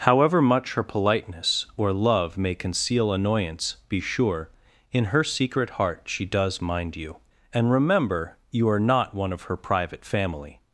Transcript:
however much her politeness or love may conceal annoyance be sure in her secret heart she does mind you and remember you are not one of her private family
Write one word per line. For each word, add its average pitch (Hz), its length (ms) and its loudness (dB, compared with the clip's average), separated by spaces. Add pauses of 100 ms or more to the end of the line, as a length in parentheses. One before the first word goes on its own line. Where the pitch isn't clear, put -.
however 151 340 6
much 127 320 2
her 117 80 0
politeness 101 840 -2 (100)
or 101 160 2
love 98 420 2
may 92 200 0
conceal 107 580 -2
annoyance 95 640 -2 (120)
be 98 120 -2
sure 87 500 -2 (420)
in 117 220 0
her 156 100 4
secret 127 540 -2
heart 90 320 -2
she - 160 -4
does 98 380 -2
mind 87 340 -4
you 78 220 -12 (340)
and 120 180 2
remember 131 680 0 (120)
you 117 200 2
are 104 100 2
not 120 340 2
one 98 160 -2
of 90 120 -6
her 90 160 -6
private - 480 -2
family 82 560 -4 (120)